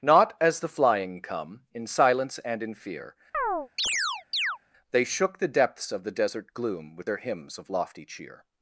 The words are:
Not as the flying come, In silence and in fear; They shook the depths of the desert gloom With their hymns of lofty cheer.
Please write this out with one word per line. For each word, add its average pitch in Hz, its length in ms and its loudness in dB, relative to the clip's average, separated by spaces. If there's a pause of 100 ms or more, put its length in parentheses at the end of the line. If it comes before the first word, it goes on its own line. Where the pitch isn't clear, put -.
Not 170 380 8
as 165 200 4
the 165 60 -4
flying 98 540 2
come, 87 540 -8
In 117 100 -8
silence 131 540 2
and 117 240 -6
in 110 100 -8
fear; 76 420 -12 (1700)
They 127 140 2
shook 185 340 -4
the 190 100 -4
depths 135 440 0
of 95 120 -6
the 104 60 -6
desert 101 460 -4
gloom 87 400 -6
With 87 100 -14
their 104 140 -4
hymns 87 420 -10
of 87 100 -18
lofty 87 360 -4
cheer. 64 400 -18 (160)